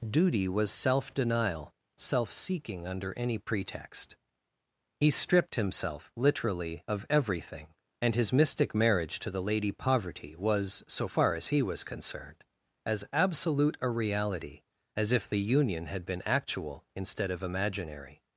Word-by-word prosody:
Duty 140 - +3
was 105 +2 +1
self 135 +3 +2
denial, 115 - -1 0.3
self 120 -4 +2
seeking 145 - -2
under 95 +1 -5
any 120 -2 -1
pretext. 100 -2 -6 0.8
He 150 - +6
stripped 180 +4 +3
himself 95 - 0
literally 105 - 0
of 105 -2 -3
everything 95 - 0 0.3
and 120 -2 +2
his 120 -1 +2
mystic 145 -2 +4
marriage 105 -8 +2
to - - -5
the 95 0 -3
Lady 105 +1 0
Poverty 95 - -1
was, 100 +1 0
so - - -1
far - - +3
as - - +2
he - - +3
was - - 0
concerned, - - -7 0.4
as 110 -2 -1
absolute 155 -2 +2
a 130 - 0
reality, 105 -9 -2 0.3
as 105 0 +1
if 125 -5 +2
the 105 - 0
union 100 - +2
had 90 -1 -6
been 90 -1 -4
actual 75 +2 -1
instead 95 0 -2
of 90 0 -6
imaginary. 90 -7 -4
105 Hz, 145 wpm, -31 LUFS, 90-120 Hz, 0.8 s, He